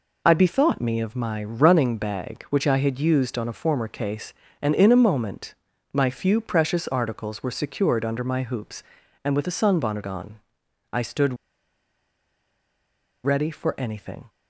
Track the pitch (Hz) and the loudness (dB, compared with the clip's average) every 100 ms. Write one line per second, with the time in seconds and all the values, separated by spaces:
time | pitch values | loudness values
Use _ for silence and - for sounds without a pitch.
0 | _ _ - 165 185 - 311 - 117 113 | _ _ 2 4 2 4 0 0 -2 -2
1 | 113 123 117 107 104 113 156 180 127 110 | -4 -4 -4 -4 -6 4 6 6 2 0
2 | 107 98 - - - 143 147 135 139 131 | -4 -4 -8 -12 -2 0 2 2 0 0
3 | 156 151 127 - 117 113 165 139 110 - | 2 2 2 -2 -6 -2 -2 -2 -4 -4
4 | 104 107 - _ _ _ 147 - 208 247 | -6 -6 -10 _ _ _ -2 4 6 6
5 | 233 139 110 - - - _ _ _ 139 | 4 2 -2 -8 -14 -20 _ _ _ 0
6 | 131 - 185 220 - 170 156 170 - 131 | 0 0 0 0 2 0 0 -2 -2 -2
7 | 110 107 107 107 127 - 143 - 185 117 | -2 -4 -8 -6 -6 -4 -8 0 0 2
8 | 113 113 123 127 110 117 - - _ - | -2 -4 -2 -2 -2 -6 -8 -18 _ -20
9 | _ _ 143 139 180 - 214 180 117 104 | _ _ -2 0 -2 0 2 2 0 -2
10 | 101 95 87 110 _ _ _ _ _ 120 | -6 -8 -10 -16 _ _ _ _ _ -6
11 | 120 - 143 123 _ _ _ _ _ _ | -4 0 -2 -2 _ _ _ _ _ _
12 | _ _ _ _ _ _ _ _ _ _ | _ _ _ _ _ _ _ _ _ _
13 | _ _ 131 139 151 - - - 120 104 | _ _ 0 0 0 -2 -4 -2 -6 -6
14 | - 98 - _ | -10 -14 -14 _